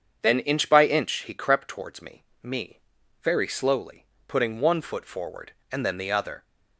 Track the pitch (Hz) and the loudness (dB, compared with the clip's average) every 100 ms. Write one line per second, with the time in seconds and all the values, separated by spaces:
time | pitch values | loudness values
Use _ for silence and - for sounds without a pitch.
0 | _ _ 113 123 143 151 - 151 147 147 | _ _ 2 2 0 0 6 6 8 2
1 | 117 - - - - 139 - - 92 - | 0 -6 -8 -6 2 2 0 -12 -12 -12
2 | - - _ _ 120 127 90 - _ _ | -18 -18 _ _ -8 -6 -8 -16 _ _
3 | _ _ 160 170 95 - 131 135 85 - | _ _ -2 0 -2 -2 0 0 -2 -18
4 | _ _ - 135 117 110 147 170 - 104 | _ _ -4 -2 -2 2 2 2 -2 -10
5 | - 95 85 85 - _ _ 139 110 90 | -8 -8 -8 -10 -16 _ _ -2 -2 -2
6 | 95 104 98 73 _ _ _ | -2 -2 -2 -12 _ _ _